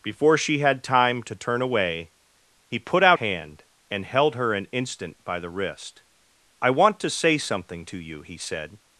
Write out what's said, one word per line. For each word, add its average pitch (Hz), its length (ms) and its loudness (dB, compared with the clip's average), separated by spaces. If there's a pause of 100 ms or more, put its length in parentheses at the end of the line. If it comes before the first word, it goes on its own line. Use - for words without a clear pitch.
Before 143 340 4
she 147 220 -2
had 139 240 2
time 123 400 2
to - 120 -12
turn 120 260 -2
away 92 500 -2 (560)
he 117 120 -6
put 185 240 2
out 180 160 8
hand 85 500 -2 (280)
and 98 140 -4
held 135 300 2
her 120 200 -2
an 98 180 -6
instant 123 500 -8
by 87 160 -6
the 85 120 -10
wrist. 87 520 -8 (600)
"I 127 80 4
want 185 300 4
to 165 100 -4
say 160 260 2
something 90 480 -6
to 92 140 -12
you," 80 240 -12
he - 140 -16
said. 80 420 -10 (220)